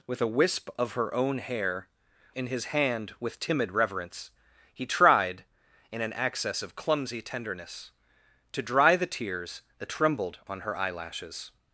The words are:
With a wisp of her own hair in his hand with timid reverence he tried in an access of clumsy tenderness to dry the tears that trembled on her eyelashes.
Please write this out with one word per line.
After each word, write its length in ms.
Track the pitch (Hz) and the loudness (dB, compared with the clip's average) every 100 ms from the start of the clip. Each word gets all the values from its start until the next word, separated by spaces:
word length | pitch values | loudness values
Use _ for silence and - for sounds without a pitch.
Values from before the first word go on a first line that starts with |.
| - | -8
With 140 | 123 | -2
a 60 | 117 | 0
wisp 420 | 120 180 - - - | 4 2 2 -8 -2
of 160 | 120 | -2
her 200 | 120 113 | 0 0
own 240 | 123 131 135 | 2 0 0
hair 500 | 110 120 95 92 - _ _ _ _ | -4 -2 0 -2 -8 _ _ _ _
in 160 | 131 123 | -6 -4
his 180 | 123 - | -4 -2
hand 480 | 151 139 117 104 - | 0 2 0 -6 -6
with 180 | 117 - | -8 -6
timid 320 | - 156 110 | -2 0 0
reverence 600 | 101 110 95 87 - - _ _ _ _ | 2 2 0 -8 -12 -16 _ _ _ _
he 120 | - 131 | -10 -6
tried 600 | - 175 123 92 92 - _ _ _ _ | 8 8 8 4 -4 -16 _ _ _ _
in 100 | 113 | -6
an 100 | 110 | -4
access 480 | 110 123 - 110 98 | -2 -2 -2 -4 -4
of 140 | 92 - | -8 -6
clumsy 460 | - 151 127 120 | 0 0 -2 -8
tenderness 720 | - 127 110 90 85 - - _ _ _ _ _ _ | -8 -8 -6 -8 -10 -14 -18 _ _ _ _ _ _
to 100 | - | -8
dry 360 | 113 131 151 175 | 0 6 8 6
the 80 | 180 | 0
tears 560 | - 107 90 87 - _ _ | -4 -4 -4 -8 -12 _ _
that 120 | - | -10
trembled 500 | - 156 135 92 - - | 2 2 2 -4 -6 -10
on 160 | 95 | -8
her 140 | 104 85 | -6 -4
eyelashes. 760 | 95 87 85 - 85 - - _ _ | -4 -4 -10 -10 -12 -12 -16 _ _